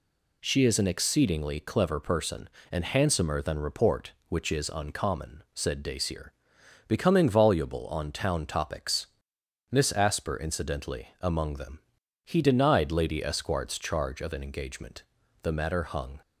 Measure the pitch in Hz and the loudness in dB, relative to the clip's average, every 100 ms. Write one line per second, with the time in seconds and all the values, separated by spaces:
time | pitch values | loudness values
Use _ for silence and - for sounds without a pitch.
0 | _ _ _ _ - - 127 110 98 - | _ _ _ _ 0 4 4 4 0 0
1 | - 151 120 78 73 73 - 120 87 73 | 0 2 2 2 -2 -6 -2 0 0 0
2 | - 85 - - - - - 90 - 131 | -2 -2 -2 -10 -14 -20 -6 -4 0 2
3 | 147 - 82 73 78 76 73 - 110 64 | 2 2 0 0 -2 -2 -4 2 2 2
4 | - _ _ 82 - 78 73 80 76 - | -8 _ _ -4 -2 -4 -4 -8 -10 -4
5 | 104 78 69 78 _ - 87 71 71 67 | -2 -2 -8 -18 _ -4 -4 -4 -6 -6
6 | - - - _ _ _ - - _ 110 | -8 -8 -14 _ _ _ -20 -20 _ 2
7 | 180 190 151 101 110 87 65 67 - 80 | 4 6 6 8 8 6 0 -6 -4 -4
8 | 76 - 98 85 76 80 76 - - - | -4 -4 -2 -2 -2 -4 -4 -8 -6 -6
9 | - _ _ _ _ _ _ 127 139 104 | -6 _ _ _ _ _ _ 2 2 4
10 | 101 - - 69 80 - 73 71 - 65 | 2 2 -4 -4 -4 -4 -4 -4 -6 -10
11 | - _ 92 80 78 71 62 69 _ _ | -10 _ -2 0 -2 -4 -10 -14 _ _
12 | _ _ - 170 143 127 143 120 73 82 | _ _ -2 2 4 4 6 4 4 0
13 | 80 76 - - - 71 60 - - 80 | 0 0 -4 -4 -2 -4 -4 -8 -4 -2
14 | 67 67 80 71 69 71 69 - 58 - | -2 -6 -8 -6 -8 -8 -8 -10 -14 -16
15 | _ _ _ _ 87 78 80 87 80 78 | _ _ _ _ -4 -2 -2 -2 -2 -6
16 | 65 71 _ _ | -6 -14 _ _